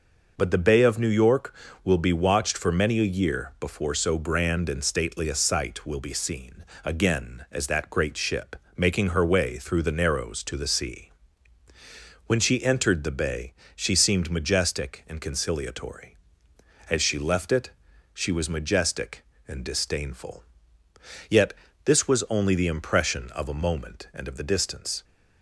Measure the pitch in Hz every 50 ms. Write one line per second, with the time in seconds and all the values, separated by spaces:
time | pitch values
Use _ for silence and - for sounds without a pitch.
0 | _ _ _ _ _ _ _ - 98 90 95 92 85 101 110 117 123 120 110 113
1 | 117 113 107 107 110 113 131 135 - - - - - - - - _ 92 92 85
2 | 82 90 87 82 87 95 98 107 - - - - - 95 85 87 101 110 117 110
3 | 110 101 90 95 95 80 67 62 - - - _ - 80 - - 78 73 76 -
4 | - 85 80 80 78 85 80 85 85 85 85 85 85 76 69 67 73 - - 87
5 | 85 - - - 82 76 69 - - - - 78 69 - - - - 73 73 69
6 | 67 71 - - - - 82 67 62 62 - - - - - - - 80 82 80
7 | 98 90 80 67 60 58 62 62 - _ - 71 73 - 76 76 - - - 90
8 | 80 76 69 - - - - 64 - _ - - _ _ _ - 90 90 87 -
9 | 101 92 85 92 87 82 92 92 73 62 62 71 - - 90 85 78 82 76 82
10 | 87 82 73 65 60 57 - - - - 71 71 71 69 - - 71 60 60 -
11 | - _ _ _ _ _ _ _ _ _ _ _ _ - _ - - - - -
12 | - - - _ _ - 113 117 - - 127 113 - 127 131 127 - 113 92 80
13 | 73 78 67 65 78 67 62 60 62 62 _ _ - - - - - - 98 -
14 | - - 101 92 82 80 85 82 73 76 98 92 87 - - - 69 67 - -
15 | _ - 80 78 - 80 73 - - - 82 73 67 62 60 - - 60 - -
16 | - - _ - _ _ _ _ _ _ _ - _ _ _ _ - - 85 80
17 | - - 76 73 71 80 87 92 - - 127 127 - - - _ _ - - -
18 | _ _ _ - - 104 87 85 80 85 82 78 78 78 101 92 85 - - -
19 | 57 - - - _ _ _ _ _ - 78 67 62 - 76 - - - 78 73
20 | 71 67 64 - - - - - - _ _ _ _ _ _ _ _ _ _ -
21 | - - - - - - - 107 98 - - - - _ _ _ _ - 151 -
22 | - - 135 113 104 - 113 104 101 98 95 87 90 85 80 80 - - - 90
23 | 82 - - - 62 62 - - 73 69 71 73 82 87 82 76 - - - -
24 | - - - - 67 82 67 69 73 - 98 92 - - - 62 - - - -
25 | - _ _ _ _ _ _ _